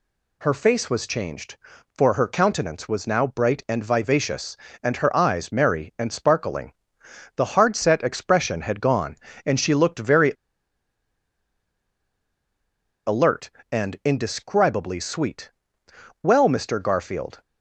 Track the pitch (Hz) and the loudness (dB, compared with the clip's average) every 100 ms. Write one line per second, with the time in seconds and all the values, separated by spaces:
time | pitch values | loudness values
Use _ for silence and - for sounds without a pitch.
0 | _ _ _ _ 151 135 220 240 - 120 | _ _ _ _ -2 2 2 0 -2 -4
1 | - 120 87 73 - - - - _ - | -4 -6 -6 -10 -16 -20 -20 -20 _ 2
2 | 131 107 113 - 196 208 95 76 - 107 | 2 4 0 2 0 0 -6 -8 -6 -4
3 | - 110 135 - 120 139 - 117 107 117 | -2 0 -2 0 0 0 -4 -4 0 0
4 | 110 143 - 69 - - - - 123 123 | 2 0 0 -8 -10 -16 -20 -6 -4 0
5 | 151 147 170 87 - 110 139 80 78 - | 0 2 0 -2 -4 0 0 0 -6 -6
6 | 117 - 143 156 98 71 64 _ _ _ | -6 0 2 2 0 -8 -10 _ _ _
7 | - - - - 131 - 226 208 170 160 | -20 -20 -12 -4 0 4 4 4 2 2
8 | 123 - - 180 - 85 104 104 127 120 | 0 -6 0 0 2 -6 -4 -2 0 0
9 | 71 - - - - 131 - 143 165 - | -2 -10 -20 -8 -2 0 2 2 2 0
10 | 113 151 147 - _ _ _ _ _ _ | 2 4 4 0 _ _ _ _ _ _
11 | _ _ _ _ _ _ _ _ _ _ | _ _ _ _ _ _ _ _ _ _
12 | _ _ _ _ _ _ _ _ _ _ | _ _ _ _ _ _ _ _ _ _
13 | - 107 156 - - _ _ 117 98 95 | -4 2 2 2 -10 _ _ -4 -2 -2
14 | 143 139 113 - - 202 185 104 90 90 | -2 0 -4 -8 -2 2 2 0 -4 -8
15 | - - 131 - - _ _ _ _ - | -6 -4 -4 -6 -20 _ _ _ _ -20
16 | - _ 165 262 247 123 - 110 101 92 | -20 _ 2 4 4 0 -2 -4 0 -2
17 | - 87 - - _ _ | -2 -8 -8 -14 _ _